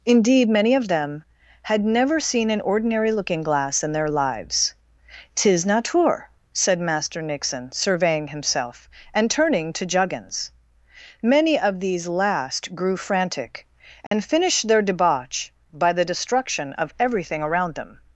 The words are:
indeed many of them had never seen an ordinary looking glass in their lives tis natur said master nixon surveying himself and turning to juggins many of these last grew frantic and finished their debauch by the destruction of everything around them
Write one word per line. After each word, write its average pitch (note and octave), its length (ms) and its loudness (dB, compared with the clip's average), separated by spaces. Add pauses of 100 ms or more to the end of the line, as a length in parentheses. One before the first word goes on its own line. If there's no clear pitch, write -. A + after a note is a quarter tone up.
indeed A#3+ 460 6
many A3 240 4
of C4 140 0
them D3+ 380 -2 (360)
had G#3+ 240 0
never B3+ 340 2
seen A3+ 300 0
an G#3+ 120 0
ordinary A3 500 0
looking F#3 320 -2
glass C#3+ 400 0
in D#3 80 -2
their D#3 160 0
lives C3 680 -2 (600)
tis F3+ 280 2
natur A#3 680 0 (200)
said F#3 280 0
master E3 420 -4
nixon C#3 500 -6
surveying E3 580 0
himself C#3 600 -6 (240)
and G#3+ 160 2
turning G#3+ 440 0
to - 120 -6
juggins E3+ 680 -2 (720)
many D4 380 4
of F#3+ 220 -2
these F3+ 260 -2
last F3 680 -2
grew F#3 240 -2
frantic F#3 680 -4 (360)
and G#3 220 -6
finished D#4+ 420 0
their G#3+ 140 6
debauch F3 720 0 (180)
by F3 220 2
the F3 120 2
destruction E3+ 680 -4
of D#3+ 260 -6
everything F#3 440 -2
around E3+ 320 -2
them G#2 240 -12 (160)